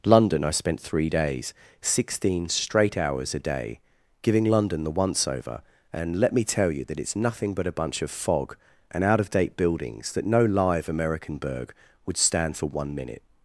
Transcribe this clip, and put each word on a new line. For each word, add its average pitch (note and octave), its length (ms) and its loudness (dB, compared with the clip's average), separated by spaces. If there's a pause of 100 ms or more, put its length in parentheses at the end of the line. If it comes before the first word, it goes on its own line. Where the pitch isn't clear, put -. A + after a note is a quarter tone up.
London G2 400 8
I D#2 80 0
spent - 280 -2
three D#2+ 300 -2
days, D2+ 460 -2 (260)
sixteen F#2 680 -2
straight - 480 2
hours C#2 360 -2
a D2 60 -4
day, B1+ 400 -6 (420)
giving A2 220 4
London G#2 400 4
the D#2 80 -2
once F#2 360 0
over, A#1+ 340 -6 (320)
and E2+ 260 -4
let - 140 4
me A#2+ 100 2
tell G2 260 0
you C2+ 160 -4
that D2 140 -8
it's - 160 -8
nothing A2+ 380 -2
but F2+ 140 -2
a E2+ 40 -2
bunch D#2+ 300 -4
of D2+ 100 -6
fog - 460 -2 (340)
and F2 120 0
out G#2+ 160 4
of G#2 100 -2
date F#2 260 0
buildings D#2 560 -2
that - 140 -4
no A#2 180 4
live F#2 460 2
American D#2+ 480 -4
burg C2 360 -6 (320)
would F2+ 120 -4
stand E2 400 0
for D#2 100 -4
one C#2+ 260 -4
minute. B1+ 300 -10 (200)